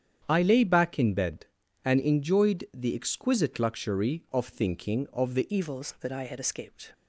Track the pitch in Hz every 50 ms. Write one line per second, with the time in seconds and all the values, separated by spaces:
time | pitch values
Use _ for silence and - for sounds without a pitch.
0 | _ _ _ _ _ - 151 170 180 185 220 254 240 180 180 170 175 - - -
1 | 127 107 95 98 92 85 80 - - _ _ _ _ _ _ _ _ 131 131 135
2 | - 151 147 147 139 156 185 202 208 208 202 175 - - - 127 123 120 - 120
3 | - - - - - 254 262 220 170 - - - 117 113 - - - 107 98 95
4 | 104 120 156 165 _ _ - 127 120 - _ - 113 92 87 - - 104 107 123
5 | 143 - - 120 131 127 123 131 - - 208 196 175 151 139 127 143 - - _
6 | - 127 131 135 131 120 131 117 131 - - - 107 - _ - - - - _
7 | _